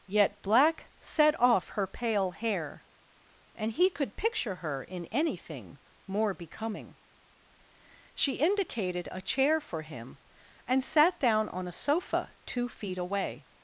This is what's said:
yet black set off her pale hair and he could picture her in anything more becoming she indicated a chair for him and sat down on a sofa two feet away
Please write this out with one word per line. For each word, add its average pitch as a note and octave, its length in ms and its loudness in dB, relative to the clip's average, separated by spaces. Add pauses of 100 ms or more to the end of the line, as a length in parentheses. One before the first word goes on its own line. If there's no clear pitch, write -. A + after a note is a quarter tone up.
yet G3 360 2
black C4+ 480 4 (100)
set D4+ 400 2
off A#3 300 4
her G3 180 -2
pale G#3+ 440 0
hair F3 540 -4 (680)
and A3 160 -2
he E4 180 4
could B3 260 -2
picture B3+ 400 -2
her D3+ 280 -4
in F3 280 -6
anything E3 680 -4 (300)
more G3+ 260 0
becoming F3 600 -8 (1200)
she - 200 -2
indicated A#3+ 760 0
a F#3 100 -8
chair D4 380 0
for D#3+ 220 -6
him C#3 360 -10 (500)
and B3+ 160 2
sat D#4+ 360 4
down A3 300 2
on F3+ 180 -6
a F3 40 -6
sofa - 600 0 (140)
two A#3+ 220 -2
feet F#3 300 -6
away F3+ 480 -4 (180)